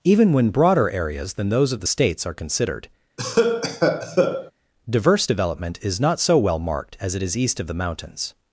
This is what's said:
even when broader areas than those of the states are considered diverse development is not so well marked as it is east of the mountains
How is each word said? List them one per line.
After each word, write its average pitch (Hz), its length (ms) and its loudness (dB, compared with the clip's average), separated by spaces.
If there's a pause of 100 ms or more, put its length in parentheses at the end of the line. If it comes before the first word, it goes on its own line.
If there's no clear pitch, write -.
even 202 300 6
when 123 160 4
broader 139 400 4
areas 78 440 -4
than 101 160 -4
those 127 220 2
of 127 100 -6
the 90 60 -6
states 90 400 0
are 85 100 -6
considered 78 540 -4 (2000)
diverse 120 380 2
development 87 580 -2
is 95 160 -4
not 151 220 0
so 170 180 4
well 87 220 2
marked 80 400 -6
as 95 140 -4
it 98 80 -4
is 90 140 -4
east 123 220 -2
of 90 80 -6
the 82 140 -6
mountains - 540 -8 (180)